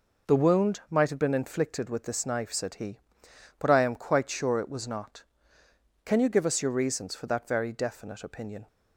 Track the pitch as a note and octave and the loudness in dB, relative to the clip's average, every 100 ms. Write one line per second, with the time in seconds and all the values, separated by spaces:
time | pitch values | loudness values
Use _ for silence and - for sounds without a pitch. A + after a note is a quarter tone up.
0 | _ _ - C#3 D#3 F3+ G#3 G3+ - D#3+ | _ _ 2 4 6 4 2 -2 -2 2
1 | D3 C#3 C#3+ C3+ B2+ - D3+ - A#2 A#2 | 2 2 0 2 -2 -2 -2 -2 -4 -4
2 | - A#2 C3 A#2+ A2 - F#2+ - G#2+ G#2 | -4 -6 -4 -4 -4 -6 -6 -8 -10 -10
3 | _ _ - - - _ D3+ C#3 B2+ A#2+ | _ _ -20 -20 -20 _ 4 4 4 -4
4 | - D3 C3+ - C3 A#2 - C3+ A#2+ G#2+ | 0 0 2 -4 0 0 -2 -8 -8 -8
5 | G2+ - _ _ _ _ _ _ _ _ | -10 -20 _ _ _ _ _ _ _ _
6 | - A3 B3 G#3 D#3+ - C#3 B2 C3 - | 0 2 4 2 2 0 0 0 0 -2
7 | F#2+ - A#2 A#2 - A#2 A#2 A2+ A#2+ - | -8 -10 -4 -4 0 -2 -2 -4 -4 -4
8 | G#2 G2+ - - A2 G#2 A2 _ _ | -14 -12 -12 -10 -10 -10 -16 _ _